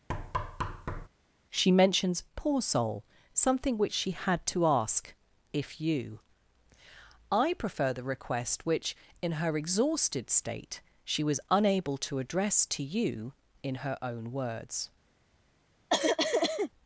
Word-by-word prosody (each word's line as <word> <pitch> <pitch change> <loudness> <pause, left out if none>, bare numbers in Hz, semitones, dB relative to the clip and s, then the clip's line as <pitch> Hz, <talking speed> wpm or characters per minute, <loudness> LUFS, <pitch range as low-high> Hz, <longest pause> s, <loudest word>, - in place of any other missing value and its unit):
She 185 - +4
mentions, 185 -1 +5
poor 285 -4 0
soul, 110 - 0 0.3
something 260 -2 +3
which 205 - +1
she 190 - 0
had 180 -2 -1
to 175 -2 +2
ask 125 -8 +2 0.4
if 145 +2 -5
you. 125 -9 -2 1.1
I 345 - +4
prefer 150 - -2
the 125 0 -9
request 125 -2 -3
which, 165 -1 0 0.3
in 170 -2 -1
her 160 -1 -1
exhausted 225 - +1
state, - - 0 0.2
she 150 - 0
was 150 -2 +1
unable 190 -8 +3
to 135 0 -3
address 190 +10 +3
to 145 - -2
you 135 - -3 0.3
in 135 -1 -4
her 135 0 -5
own 120 -2 -7
words. 125 -4 -5
155 Hz, 115 wpm, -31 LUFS, 130-190 Hz, 1.1 s, mentions